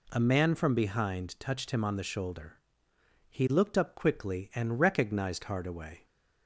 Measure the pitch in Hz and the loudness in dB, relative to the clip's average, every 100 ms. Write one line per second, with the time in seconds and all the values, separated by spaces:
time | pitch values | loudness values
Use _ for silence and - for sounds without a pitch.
0 | - 117 120 135 160 160 151 117 104 107 | -4 0 4 4 4 2 2 2 2 0
1 | 101 92 90 - - 131 - 120 107 101 | -2 -2 -6 -8 -6 -6 -2 -2 0 -2
2 | 92 - 90 85 78 - _ _ _ _ | -4 -4 -4 -6 -14 -20 _ _ _ _
3 | _ _ _ - 127 147 202 196 170 - | _ _ _ 0 2 4 4 2 -2 0
4 | 165 - 101 92 98 120 113 117 180 190 | 0 0 -6 -6 -6 -4 -2 2 2 2
5 | 110 104 95 85 - 98 90 85 78 78 | 0 0 -2 -4 -6 -6 -4 -8 -12 -16
6 | _ _ _ _ | _ _ _ _